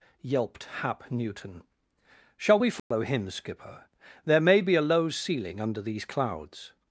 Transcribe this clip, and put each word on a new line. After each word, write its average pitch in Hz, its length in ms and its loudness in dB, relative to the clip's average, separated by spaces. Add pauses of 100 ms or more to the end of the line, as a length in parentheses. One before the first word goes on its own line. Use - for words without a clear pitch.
(240)
yelped 127 400 -4
Hap - 480 -6
Newton. 101 520 -6 (720)
"Shall 208 240 4
we 240 120 2
follow 113 340 -2
him, 117 300 -2
Skipper? - 540 -14 (400)
There 156 160 4
may 190 200 8
be 180 140 4
a 156 60 4
low 165 280 2
ceiling 104 500 -6
under 107 220 -4
these 107 240 -6
clouds." 90 680 -6 (180)